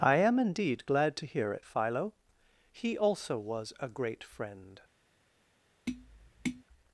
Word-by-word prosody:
"I 135 - +10
am 225 - +7
indeed 200 - +1
glad 145 +1 +4
to 155 - -4
hear 110 -4 0
it, - - -6
Philo. 120 - 0 0.6
He 235 -1 -2
also 205 -3 +2
was 110 0 -5
a 140 - -4
great 115 -1 -4
friend 95 -2 -11
135 Hz, 120 wpm, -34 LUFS, -, 0.6 s, I